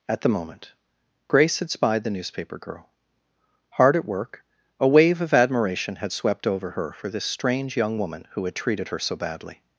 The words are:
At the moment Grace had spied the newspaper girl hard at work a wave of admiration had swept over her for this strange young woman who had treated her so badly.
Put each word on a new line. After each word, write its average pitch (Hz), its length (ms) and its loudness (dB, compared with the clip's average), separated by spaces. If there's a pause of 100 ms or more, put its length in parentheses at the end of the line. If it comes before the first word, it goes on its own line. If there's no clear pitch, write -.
At 113 140 -4
the - 80 2
moment 87 440 -6 (540)
Grace 147 320 4
had 170 100 -6
spied 110 340 0
the 113 60 -4
newspaper - 480 -8
girl - 320 -14 (840)
hard 135 200 6
at 170 80 -2
work 98 400 -8 (340)
a 131 100 2
wave 160 340 6
of 160 120 0
admiration 117 640 2
had 101 140 -6
swept - 380 -2
over 95 240 -2
her 80 220 -6
for - 160 -8
this 104 160 -6
strange 131 500 -4
young 110 240 0
woman 85 340 -6
who 95 140 -4
had 90 100 -6
treated 98 340 -4
her 85 120 -8
so - 160 -4
badly. 82 460 -8 (180)